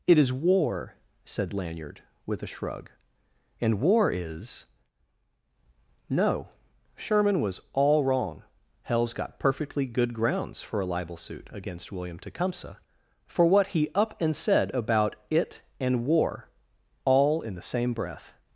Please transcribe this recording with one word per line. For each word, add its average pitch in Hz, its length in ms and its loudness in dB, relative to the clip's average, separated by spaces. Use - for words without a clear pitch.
"It 175 100 8
is 131 160 4
war," 135 600 0
said 95 280 -4
Lanyard 82 480 -6
with 104 180 -4
a - 40 -8
shrug. - 420 -8
"And 110 200 0
war 185 320 2
is... 85 540 -6
No: 139 400 0
Sherman 202 460 2
was 98 200 -2
all 147 300 4
wrong. 117 400 -2
Hell's 117 300 0
got - 260 -8
perfectly 139 460 0
good 120 280 0
grounds 117 480 -2
for - 180 -4
a 98 60 0
libel 87 320 -4
suit - 340 -10
against 95 400 -10
William 90 280 -6
Tecumseh - 600 -6
for - 200 2
what 185 220 4
he 151 280 0
up 220 240 0
and 160 160 0
said 117 400 2
about 110 400 2
it 170 320 0
and 127 260 0
war, 131 440 0
all 143 360 4
in 101 140 -6
the 87 60 -10
same 123 320 -2
breath." 90 400 -6